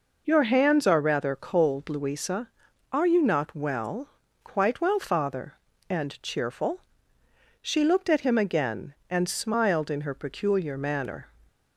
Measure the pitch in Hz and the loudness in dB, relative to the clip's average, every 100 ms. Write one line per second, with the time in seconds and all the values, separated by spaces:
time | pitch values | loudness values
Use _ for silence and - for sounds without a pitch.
0 | _ _ - 311 233 254 285 302 214 160 | _ _ 2 2 4 4 4 4 4 4
1 | 151 147 139 139 - 180 156 139 - 147 | 2 0 -2 -6 -2 2 2 0 -6 -6
2 | 139 143 - 190 240 _ _ _ _ 277 | -4 -6 -4 -6 -6 _ _ _ _ 0
3 | 349 349 269 151 151 156 143 127 110 196 | 4 4 4 2 -2 -4 -4 -2 -4 -6
4 | 285 _ _ _ - - 202 254 339 415 | -10 _ _ _ -8 0 0 0 0 -2
5 | - 170 139 135 - _ _ _ _ 175 | 0 -2 0 -6 -12 _ _ _ _ -4
6 | 143 - - - 123 - 175 359 _ _ | -4 -8 -8 -4 -4 -2 -4 -4 _ _
7 | _ _ _ _ _ _ - 302 302 370 | _ _ _ _ _ _ -4 0 2 2
8 | - 302 277 233 202 160 127 107 143 - | 2 2 2 0 2 0 0 -4 -10 -18
9 | _ 180 180 - - 233 220 165 151 147 | _ -2 -2 -4 -4 0 2 2 0 -4
10 | 147 135 139 - 202 196 160 135 143 147 | -4 -6 -8 -4 0 0 -2 -4 -2 -2
11 | 120 78 - _ _ _ _ | -4 -10 -16 _ _ _ _